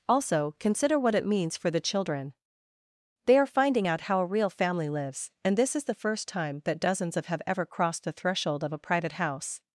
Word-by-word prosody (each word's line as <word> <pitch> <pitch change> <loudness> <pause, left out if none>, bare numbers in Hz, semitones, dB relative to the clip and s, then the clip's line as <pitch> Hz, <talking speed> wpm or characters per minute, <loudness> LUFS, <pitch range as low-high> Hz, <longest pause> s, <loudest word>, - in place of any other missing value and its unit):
Also, 165 - +2
consider 290 +8 +3
what 235 -5 +3
it 195 - +2
means 180 -6 0
for 175 +2 -1
the 165 - +1
children. 155 -6 -2 0.9
They 250 +2 +9
are 280 - +6
finding 265 -6 +3
out 165 -2 0
how 190 -2 +1
a - - +1
real 205 +2 +1
family 175 -4 -1
lives, 140 -2 -5
and 190 +2 +2
this 260 +4 +3
is 300 - -1
the 245 -4 -3
first 215 +1 -3
time 150 -6 -5
that 160 -2 -1
dozens 180 -1 -1
of 165 - -1
have 165 -3 -4
ever 185 -2 -1
crossed 165 -1 -2
the 165 - -4
threshold 165 -4 -1
of 150 - -3
a 155 - -6
private 170 -1 -1
house. 160 -7 -4
180 Hz, 215 wpm, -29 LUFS, 160-210 Hz, 0.9 s, They